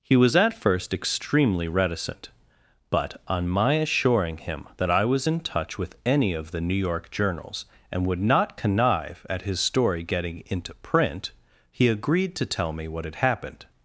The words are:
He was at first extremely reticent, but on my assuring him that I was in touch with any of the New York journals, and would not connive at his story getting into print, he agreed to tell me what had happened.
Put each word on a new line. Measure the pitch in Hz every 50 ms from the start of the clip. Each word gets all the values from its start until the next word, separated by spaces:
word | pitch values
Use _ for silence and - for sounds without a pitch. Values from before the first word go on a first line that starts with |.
| _
He | _ 135
was | 127 123 123 117
at | 170 208 226 -
first | - - 104 92 90 - - 95
extremely | 92 - - - - - - - 151 147 113 95 85 85
reticent, | 82 82 92 95 87 82 - - - - - - - _ _ _ _ _ _ _ _ _ _ _ _
but | - 82 71 71 - - _
on | - 95 90 87
my | 87 90 98 107 127 151
assuring | 156 156 151 - - - 127 123 107 87 82 80 78
him | - - 80 73 - - -
that | - 92 87
I | 87 95 104
was | 120 131 135 -
in | 160 160 165
touch | - - - 82 78 - -
with | - 92 90 - _ _
any | 120 135 147 127 98 85
of | 80 78 78
the | 85 82
New | 85 87 95
York | 98 95 90 85 82 - -
journals, | - - 104 98 87 76 73 - - - - _ _ - _ _
and | - 92 92
would | 92 92 87
not | 98 110 135 165 208 - -
connive | - - 110 95 104 120 127 101 82 73 76 82 - - -
at | 95 90
his | - 98 95 87
story | - - - 127 123 104 87 85 85
getting | - 98 90 87 87 82 87 -
into | - 98 90 87 - -
print, | - - - - 165 151 82 71 95 - - - _ _ _ _ _ _ _
he | _ - 123 120
agreed | 113 107 110 143 160 185 190 185 180
to | - 127
tell | - - - 90 80
me | 78 80 80 80
what | 78 82 78
had | 80 78
happened. | - 131 131 120 - - - - - - _ _ _